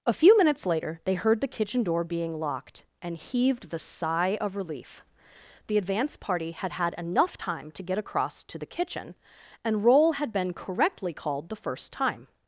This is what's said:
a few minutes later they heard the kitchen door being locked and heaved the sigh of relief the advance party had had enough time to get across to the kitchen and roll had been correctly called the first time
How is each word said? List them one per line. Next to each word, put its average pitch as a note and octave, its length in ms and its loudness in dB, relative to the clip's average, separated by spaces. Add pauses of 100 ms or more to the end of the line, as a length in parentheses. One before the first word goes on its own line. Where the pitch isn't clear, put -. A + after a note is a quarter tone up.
a A#3 60 2
few F#4+ 220 8
minutes D#4+ 300 4
later E3 400 -2
they F#3+ 80 2
heard A3 280 2
the C4+ 60 0
kitchen A#3+ 360 -2
door E3+ 200 0
being E3 360 -4
locked C#3+ 440 -6 (200)
and E3+ 120 -6
heaved B3 540 0
the E3 80 -6
sigh E3+ 640 -2
of G3 140 -4
relief E3 480 -8 (640)
the G#3 100 0
advance G3+ 400 0
party E3+ 340 -4
had F3+ 200 -6
had F3 260 -2
enough F3+ 400 0
time D#3 380 -8
to - 100 -10
get F3+ 160 -2
across D3 460 -4
to - 140 -12
the - 60 -6
kitchen - 520 -6 (480)
and A3 200 0
roll D4 280 8
had C4+ 180 -4
been F#3 220 -2
correctly F#3+ 600 -2
called D3+ 360 -4
the - 80 -6
first - 360 -6
time C#3 360 -4 (180)